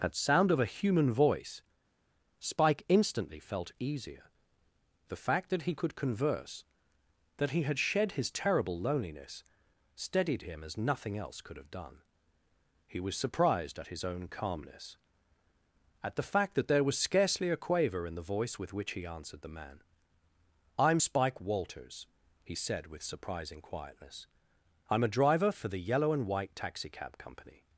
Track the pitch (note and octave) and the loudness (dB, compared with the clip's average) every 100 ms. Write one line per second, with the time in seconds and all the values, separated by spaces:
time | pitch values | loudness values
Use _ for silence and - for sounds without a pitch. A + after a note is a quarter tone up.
0 | F2 - - D3 G3 D3 A#2 - G3 F3 | -2 -2 4 6 6 4 2 2 4 6
1 | C#3 A2 D3 D#2+ - - _ _ _ _ | 6 6 6 4 -4 -16 _ _ _ _
2 | _ _ _ _ - - D#3 D3 - F#3+ | _ _ _ _ -6 4 4 4 6 6
3 | G#3 - D#2 D#2 - G2 F2+ - B2+ D3 | 6 0 -4 -10 -6 -4 -4 -4 -4 -4
4 | D#2+ C2+ - _ _ _ _ _ _ _ | -8 -14 -20 _ _ _ _ _ _ _
5 | _ F2 - D#3 - F3+ D3+ D3 E3 - | _ -4 0 0 0 -2 0 -2 -4 0
6 | C3+ G#2+ D3 F2+ C#2 - - _ _ _ | -2 2 0 0 -6 -16 -18 _ _ _
7 | _ _ _ - C#3 D3 C#3 C#3 - G3 | _ _ _ -2 0 2 0 0 0 0
8 | G#3+ - A#2 - G3+ E3+ F#2 F2 G#2+ D3 | 0 0 -4 -2 2 2 2 -2 0 0
9 | F2+ D2+ C#2 - _ _ _ _ _ - | -2 -8 -14 -16 _ _ _ _ _ -14
10 | - F#3 F3+ A#2+ F#2+ D#2 D#2+ G#2+ A2+ C3+ | -2 0 2 -2 -4 -10 -8 -2 -2 -2
11 | G#2+ G2+ D#2 - - - C2+ F#2 D2 C2 | -4 -6 -6 -10 -14 -14 -12 -12 -12 -16
12 | _ _ _ _ _ _ _ _ _ F2+ | _ _ _ _ _ _ _ _ _ -6
13 | F#2+ - - - E3+ G2 D#2 - D#2+ E2+ | -4 -4 -4 2 2 2 -4 -10 -10 -6
14 | F#2 F2+ F2+ - G#2 E2 C#2 - - - | -6 -6 -8 -6 -4 -4 -8 -16 -18 -20
15 | _ _ _ _ _ _ _ _ _ _ | _ _ _ _ _ _ _ _ _ _
16 | G#2 - - G3+ G3 - - C#3+ C#3 - | -6 -4 0 2 2 0 4 4 4 0
17 | - F#3 G3 - F3+ D#3+ - F3 C#3 F2+ | 2 4 4 2 0 -2 0 2 2 0
18 | E2+ E2+ E2 G2+ A#2+ - F#2 G2 G2 F#2+ | -4 -6 -4 -2 -2 -4 -6 -4 -4 -6
19 | F2 E2 D2+ D2 D#2 D#2+ D2 D2 _ _ | -8 -10 -12 -14 -12 -12 -12 -16 _ _
20 | _ _ _ _ _ _ _ - D3 E3 | _ _ _ _ _ _ _ 4 4 6
21 | - C#3 C3 - F#2 G#2 E2 - B1+ - | 4 4 2 0 -2 -2 -2 -10 -14 -16
22 | - _ _ _ - E2+ - F#2+ E2 D2+ | -18 _ _ _ -10 -6 -4 -4 -6 -12
23 | - - - F2 D#2 D2+ - E2 D2 - | -10 -10 -6 -6 -8 -12 -10 -10 -10 -16
24 | C#2+ - - _ _ _ _ _ _ A2 | -18 -18 -20 _ _ _ _ _ _ 0
25 | A#2 A2+ C#3 D#3+ G3+ - A2 F#2 F2 C3 | 2 4 4 6 2 0 -4 -4 0 0
26 | D3+ D3+ G2+ G2 G2 - F#2 - - - | 2 0 0 -2 -2 -8 -8 -8 -12 -10
27 | C2 - B1+ - - - _ | -14 -12 -16 -16 -20 -20 _